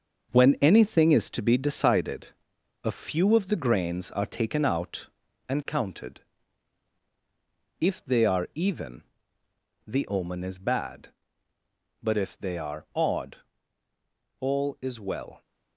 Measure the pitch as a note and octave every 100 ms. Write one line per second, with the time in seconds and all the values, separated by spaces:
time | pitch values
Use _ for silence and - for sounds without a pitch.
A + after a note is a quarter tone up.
0 | _ _ _ B2 B2+ - C#3+ G#3+ G#3+ -
1 | D#3+ C3+ - - G#2+ B2+ C#3+ - C3 G2+
2 | D2 C2+ - _ _ _ _ _ A2+ -
3 | - D#3 G3 A3+ F#3 F#2 A#2+ G#2 F2 F2
4 | - - G#2 - A2+ D3+ C#3+ E2+ F2+ -
5 | - _ _ _ - C#3+ - D3+ G2+ -
6 | B1+ - _ _ _ _ _ _ _ _
7 | _ _ _ _ _ _ _ _ F3 -
8 | - B2 A2 F#2 F2+ - F#3+ C3 C#2+ B1
9 | _ _ _ _ _ _ _ _ - B2+
10 | - G2 F2 F2+ F#2 F#2 G2 B2 C2 C2+
11 | - _ _ _ _ _ _ _ _ _
12 | A2 G#2+ F#2+ - F#2+ F2 D2 D2+ _ D#3
13 | D3+ F2 C2+ - _ _ _ _ _ _
14 | _ _ _ _ C3+ C#3 C#3 - C3 A#2
15 | F#2+ D#2+ B1+ - _ _ _